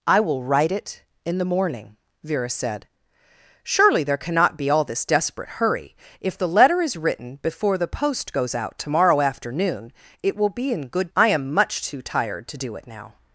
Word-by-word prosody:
"I - - +7
will 135 -12 -1
write 140 +5 +2
it 200 +2 -6 0.2
in 170 +2 -2
the 180 0 -1
morning," 155 - -2 0.3
Vera 145 -6 -3
said. 120 -4 -4 0.8
"Surely 405 - +5
there 140 0 0
cannot 165 +2 +2
be 140 -2 -4
all 150 +2 +4
this 115 - -4
desperate - - -1
hurry. - - 0 0.2
If 190 - -5
the 180 - 0
letter 260 - +6
is 300 - -2
written 135 -6 -3
before 195 +4 0
the 175 -1 -1
post 290 +4 -3
goes 125 -1 -2
out 115 -2 -6
tomorrow 155 0 +4
afternoon 135 - -3 0.3
it 195 - 0
will 210 0 +1
be 245 +5 -3
in 150 - -6
good. 180 +6 -3
I 220 - +7
am 145 -9 0
much - - +2
too 140 -3 -5
tired 115 -1 -4
to 145 - -10
do 130 -5 -7
it - - -16
now." 110 0 -15
155 Hz, 195 wpm, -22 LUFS, 125-190 Hz, 0.8 s, I